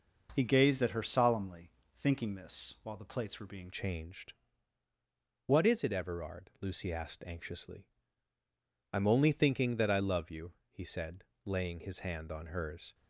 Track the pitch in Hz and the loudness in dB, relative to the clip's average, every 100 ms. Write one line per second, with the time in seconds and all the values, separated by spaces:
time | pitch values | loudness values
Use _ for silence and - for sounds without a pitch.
0 | _ _ - - 117 131 139 131 120 107 | _ _ -4 -2 4 8 6 6 0 0
1 | - - 120 113 95 87 87 _ _ _ | 0 4 4 4 -2 -10 -18 _ _ _
2 | 143 135 113 98 85 - - - 110 104 | 2 2 -2 -6 -8 -10 -10 -10 -10 -10
3 | 101 127 107 - 98 98 90 - 98 85 | -6 -6 -6 -8 -12 -10 -10 -6 -4 -4
4 | 82 - - _ _ _ _ _ _ _ | -8 -14 -18 _ _ _ _ _ _ _
5 | _ _ _ _ - 143 190 240 120 95 | _ _ _ _ 2 6 6 4 0 -2
6 | 87 87 80 87 90 _ 95 92 98 82 | -2 -4 -6 -10 -16 _ -6 -4 -4 -4
7 | 82 - - 85 - 87 - 92 - _ | -6 -10 -10 -10 -10 -12 -12 -16 -18 _
8 | _ _ _ _ _ _ _ _ _ 101 | _ _ _ _ _ _ _ _ _ 0
9 | 101 123 151 147 147 131 123 117 104 98 | 4 6 4 6 4 4 0 2 2 4
10 | 98 90 85 80 85 _ _ - 90 - | 2 0 -2 -10 -10 _ _ -12 -8 -6
11 | 80 90 _ _ - 92 90 87 98 90 | -8 -10 _ _ -4 -2 -2 -4 -8 -6
12 | 92 82 80 80 78 87 78 76 - _ | -6 -6 -6 -8 -6 -4 -4 -8 -14 _